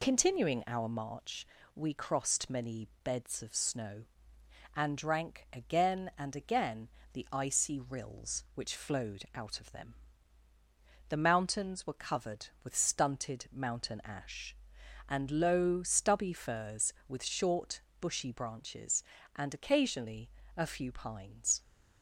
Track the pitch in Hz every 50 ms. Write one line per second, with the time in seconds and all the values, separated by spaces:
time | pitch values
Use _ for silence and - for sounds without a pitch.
0 | - 269 262 240 - 359 392 359 226 160 127 117 - - 120 117 113 113 117 113
1 | 110 110 113 - _ - - - - - - - - - _ - 156 156 143 -
2 | - - 165 135 - - - - - - 131 127 117 117 113 113 110 - - _
3 | _ 135 127 123 - - - - 120 107 - - - - - 123 113 101 104 107
4 | 113 _ _ - - - - - - - - - - - - 151 151 147 147 131
5 | - 156 156 156 165 165 - - - - - 127 117 - - 170 180 185 190 190
6 | 190 185 - - 143 139 135 143 - - 226 247 202 127 110 110 110 - - -
7 | - - - 131 120 - - 135 139 139 - - - - 147 135 123 123 135 127
8 | 107 107 110 110 107 - - - - - - - 123 - - - - - 147 135
9 | 120 107 101 98 - - - 135 110 101 - - 104 - - - - 117 113 -
10 | - - - _ _ _ _ - _ _ _ _ _ _ _ _ - - - -
11 | - - 156 151 156 165 175 180 185 180 - 214 196 190 185 185 - - 147 _
12 | - - 156 127 - 113 104 104 - - - - - 123 - - - - - -
13 | 156 143 139 - - - 135 120 - - - 135 135 120 117 120 - - 113 107
14 | - 107 101 92 - - - - - - - - - - - - - - - -
15 | - - 139 139 139 131 147 156 170 175 175 180 180 180 175 180 175 - - -
16 | - 214 202 202 208 185 165 - - - 117 110 110 104 110 107 - - - -
17 | - - 131 123 - - - - 196 180 175 175 - - - - - _ _ -
18 | - 170 - - - 131 117 - 127 113 110 113 - - - - 110 - - -
19 | - - - - - - _ - 143 139 - - - - 277 294 269 233 - -
20 | 117 110 110 110 117 - - - - - - - 165 - - - 143 127 - -
21 | - 120 113 101 95 101 107 113 113 - - - - - _ _ _ _ _ _